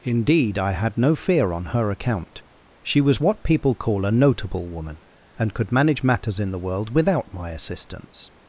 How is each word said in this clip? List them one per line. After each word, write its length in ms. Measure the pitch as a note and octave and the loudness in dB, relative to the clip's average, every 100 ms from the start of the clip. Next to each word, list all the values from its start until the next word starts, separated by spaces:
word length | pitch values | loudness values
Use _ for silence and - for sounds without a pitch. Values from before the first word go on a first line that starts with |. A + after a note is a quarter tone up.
Indeed 560 | B2+ A#2+ A2 E3 A#2 G2 | 0 0 2 2 2 0
I 140 | F#2+ | -2
had 260 | F2 A2 G#2+ | 0 -2 2
no 180 | C3 | 2
fear 360 | D#3+ - F3 G2 | 2 2 2 2
on 140 | E2+ | -2
her 260 | F2 A#2+ G#2+ | -2 0 0
account. 500 | G2 B2 G#2 D#2 - - _ _ _ | -2 -2 -2 -4 -14 -20 _ _ _
She 200 | - C#3+ | 0 2
was 200 | C#3 C3+ | 4 4
what 240 | D#3 A3 | 2 0
people 320 | - D#3+ C#3 A#2+ | 0 2 2 0
call 300 | - G2+ G2 | -2 0 2
a 60 | |
notable 580 | A2+ C#3+ B2 F#2+ F#2 F2 | 4 4 2 -4 -6 -6
woman, 340 | E2 D#2 D2+ _ _ _ - | -8 -10 -12 _ _ _ -4
and 160 | A2 | -4
could 180 | - G2+ | -2 -2
manage 320 | B2 D3+ C#3 | 2 2 2
matters 360 | C3 A#2+ A2+ G2+ | 0 0 0 -2
in 120 | G2 | -2
the 80 | F#2 | -4
world 300 | F2+ F#2+ A2 | -4 -4 0
without 440 | C3 E3 D#3+ - | 2 2 0 -4
my 160 | F2 E2+ | -10 -8
assistance. 840 | D#2+ - F2 - E2 - - - _ | -6 -6 -6 -8 -12 -12 -12 -12 _